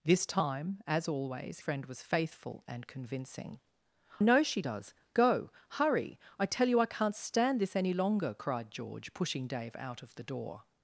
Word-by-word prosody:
This 180 Hz, +3 st, +6 dB
time, 190 Hz, +2 st, -1 dB
as 160 Hz, +2 st, +1 dB
always, 135 Hz, +2 st, -4 dB
friend 155 Hz, -8 st, -4 dB
was 130 Hz, -1 st, -11 dB
faithful 160 Hz, -2 st, -2 dB
and 120 Hz, 0 st, -9 dB
convincing. 130 Hz, 0 st, -9 dB, 0.6 s
"know 245 Hz, +6 st, +9 dB
she 300 Hz, -2 st, +1 dB
does. -, -, -5 dB, 0.2 s
Go 245 Hz, +1 st, +5 dB, 0.3 s
hurry. 290 Hz, -3 st, +2 dB, 0.2 s
I 195 Hz, -, +3 dB
tell 250 Hz, +5 st, +3 dB
you 240 Hz, -1 st, +6 dB
I 235 Hz, -, +6 dB
can't 215 Hz, -2 st, -1 dB
stand 240 Hz, +3 st, +2 dB
this 195 Hz, -1 st, -1 dB
any 185 Hz, -1 st, +2 dB
longer," 185 Hz, -, +1 dB
cried 120 Hz, -2 st, -4 dB
George, 115 Hz, 0 st, -9 dB
pushing 145 Hz, -7 st, -2 dB
Dave 115 Hz, -3 st, -6 dB
out 125 Hz, -3 st, -9 dB
of -, -, -18 dB
the -, -, -10 dB
door. -, -, -8 dB
165 Hz, 170 wpm, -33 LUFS, 130-210 Hz, 0.6 s, know